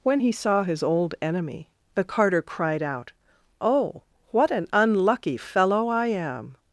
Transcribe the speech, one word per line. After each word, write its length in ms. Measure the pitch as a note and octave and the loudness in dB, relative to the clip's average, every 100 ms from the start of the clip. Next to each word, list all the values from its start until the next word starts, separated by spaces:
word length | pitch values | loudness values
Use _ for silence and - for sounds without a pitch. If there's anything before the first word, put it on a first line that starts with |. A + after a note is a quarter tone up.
When 180 | B3+ C#4 | 2 2
he 120 | B3 | 0
saw 320 | A3 A3 G3+ | 0 0 0
his 180 | F#3 D#3+ | 0 -2
old 360 | D#3 E3 F3 - | 0 0 0 -4
enemy, 460 | D#3 F3+ D#3+ - D#3 _ _ | -4 -4 -6 -10 -16 _ _
the 100 | - | -4
carter 360 | F#3+ - G3+ F3 | -2 2 2 2
cried 420 | - - E3 D#3 | -2 -4 -2 -2
out: 280 | D3+ C3 A#2+ _ _ _ _ _ | -4 -6 -10 _ _ _ _ _
'Oh! 420 | G#3+ C#4 G#3 - _ _ _ | 0 2 0 -8 _ _ _
what 240 | - D#4 | 0 2
an 160 | A3+ E3 | 0 0
unlucky 640 | G#3 A3 G3+ F#3+ A#3+ - B2 | 2 4 4 2 2 -2 -6
fellow 520 | - G3 F#3+ G#3 A#3 | -2 2 2 2 0
I 180 | A#3 A#3 | -2 0
am! 480 | G3+ D#3+ B2 A2+ C3 _ | -2 -4 -6 -10 -18 _